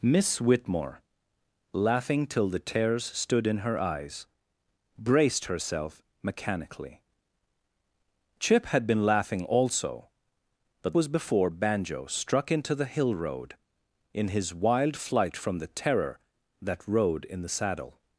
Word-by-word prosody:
Miss 170 - +4
Whitmore, 120 - +1 0.7
laughing 125 +8 +2
till 100 -7 0
the 90 - -2
tears 115 +4 0
stood 115 0 0
in 110 -1 +1
her 115 +2 -2
eyes, 75 -6 -4 0.7
braced 130 +4 +4
herself 80 -1 -4 0.2
mechanically. - - -6 1.4
Chip 230 +1 +5
had 135 -7 +1
been 110 -3 +3
laughing 105 -3 +2
also 125 +3 +1 0.8
but - - 0
was 165 -3 +3
before 140 - +2
Banjo 90 -5 -2
struck 135 - 0
into 150 -1 0
the 145 0 -1
hill 130 -2 0
road 65 - -6 0.6
in 105 -1 -1
his 95 -3 -2
wild 120 - +2
flight 135 -4 0
from 100 -5 -4
the 80 -2 -9
terror - - 0 0.4
that - - -6
rode 100 -7 +1
in 95 -1 -9
the 85 - -8
saddle. - - -3
110 Hz, 130 wpm, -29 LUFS, 90-130 Hz, 1.4 s, Chip